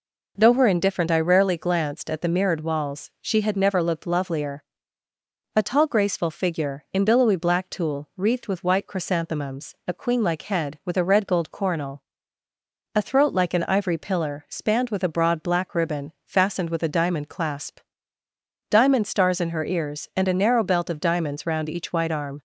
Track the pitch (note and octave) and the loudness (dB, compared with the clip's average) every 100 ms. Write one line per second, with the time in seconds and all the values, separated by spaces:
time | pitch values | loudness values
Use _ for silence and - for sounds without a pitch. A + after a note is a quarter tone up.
0 | _ _ _ - A3 B3 B3 F3+ F#3+ - | _ _ _ 4 6 6 4 4 2 0
1 | E3+ D#3+ D#3+ F#3 G3 E3+ F3+ F3 D3+ D3 | 0 2 4 4 4 0 0 0 0 -4
2 | - D#3 E3 F3 G3 D#3+ D#3 D#3+ D3 C#3+ | -6 -4 0 2 2 0 -2 -2 -4 -6
3 | - _ - A3 G#3 G3 G3 G3 E3+ E3 | -14 _ -2 0 0 2 2 2 0 -2
4 | E3+ F3 F#3 D#3+ D3 C#3 _ _ _ _ | -2 -2 0 -2 -4 -6 _ _ _ _
5 | _ _ _ _ _ G#3+ G#3 C4+ D#4 A3 | _ _ _ _ _ -2 0 0 2 2
6 | G3+ - E3 - F3+ D#3+ C#3+ C#3 _ F#3+ | 0 0 -4 -2 -4 -2 -4 -6 _ 0
7 | G3+ B3 A#3+ F#3 F3 F3 - - D#3+ C#3+ | 2 4 4 2 0 -2 -4 -4 -2 -2
8 | C#3+ - G3+ B3 - F#3 F3+ F#3+ - F#3+ | -8 -2 0 0 -4 -4 0 0 -2 -8
9 | - E3+ E3 D3+ C#3 C3+ - - - - | -2 -2 -2 -4 -4 -8 -12 -10 -8 -6
10 | - B3 G3+ D#3+ - F#3+ D3 - - F3+ | -2 0 0 -2 -2 -2 -2 -6 -4 -2
11 | F3 G3+ G3+ F3 D#3+ - G3 E3 C#3 C#3 | 2 2 2 0 -2 -4 -2 -2 -6 -10
12 | _ _ _ _ _ _ _ _ _ G#3+ | _ _ _ _ _ _ _ _ _ -4
13 | - C4 C#4+ F#3 F3+ F3 - F#3+ F#3+ E3 | 0 2 2 2 0 0 0 0 0 -4
14 | - F#3 D3+ C#3+ _ - - A3 B3+ G3 | -2 -2 -2 -6 _ -6 -2 -2 -2 -2
15 | F3 D#3+ E3 E3+ - F3 F#3 E3+ E3 D3 | -2 0 0 0 0 -2 -2 -2 -2 -4
16 | D#3+ _ _ F#3+ F#3+ - E3+ D#3+ D#3+ E3 | -8 _ _ 0 0 -2 -4 -2 -2 0
17 | F3 E3 C#3+ - D#3+ D3 - - _ _ | 0 -2 -6 -6 -6 -6 -12 -18 _ _
18 | _ _ _ _ _ _ _ G#3 C4+ C4 | _ _ _ _ _ _ _ 4 4 2
19 | G#3 - F#3 F3+ E3+ E3 - F3 D3 D3 | 0 2 2 2 -2 -2 -2 -2 -2 -8
20 | - - F#3+ F3+ G#3 B3 F#3+ F3+ F3 D3+ | -6 -2 0 2 2 2 2 0 0 -2
21 | F3 F3 D#3 C#3+ - D#3+ D#3 E3 - E3 | -2 0 -2 -4 -4 -2 -2 -6 -4 -2
22 | E3 D#3 C#3+ C#3+ | -2 -2 -4 -8